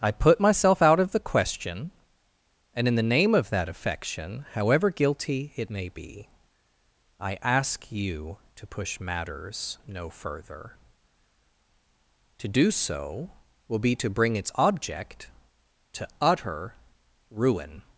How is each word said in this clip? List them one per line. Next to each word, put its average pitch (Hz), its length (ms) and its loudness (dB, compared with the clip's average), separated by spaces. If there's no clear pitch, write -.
I 107 60 2
put 156 300 6
myself 196 420 4
out 160 180 8
of 185 120 2
the - 80 0
question, 98 720 -2
and 120 140 0
in 120 80 4
the 113 80 4
name 156 320 4
of 147 160 2
that 90 180 0
affection, 87 840 -8
however 131 360 4
guilty 143 680 -2
it 117 140 -6
may 95 200 -6
be, 82 380 -14
I 98 240 -6
ask 131 480 0
you 92 460 -6
to - 100 -16
push - 340 -8
matters 87 840 -8
no 90 240 -10
further. 76 680 -12
To - 80 -8
do 135 240 4
so 80 580 -6
will 113 100 -2
be 120 200 2
to 113 120 -4
bring 113 260 2
its 98 200 -4
object - 720 -2
to - 140 -10
utter 110 540 0
ruin. 98 540 0